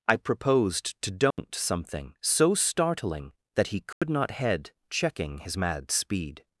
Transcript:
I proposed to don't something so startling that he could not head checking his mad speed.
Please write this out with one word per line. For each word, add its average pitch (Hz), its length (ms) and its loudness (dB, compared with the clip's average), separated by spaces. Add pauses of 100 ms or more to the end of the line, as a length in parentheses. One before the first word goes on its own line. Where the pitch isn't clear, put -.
I 110 100 6
proposed 120 840 2
to 107 100 -6
don't 131 440 0
something 80 640 -4
so 165 320 4
startling 101 800 0 (240)
that 104 120 4
he 98 140 -4
could - 280 -4
not 147 220 0
head 104 400 -2 (180)
checking 76 500 -4
his 82 180 -8
mad 82 340 -2
speed. 80 520 -2 (160)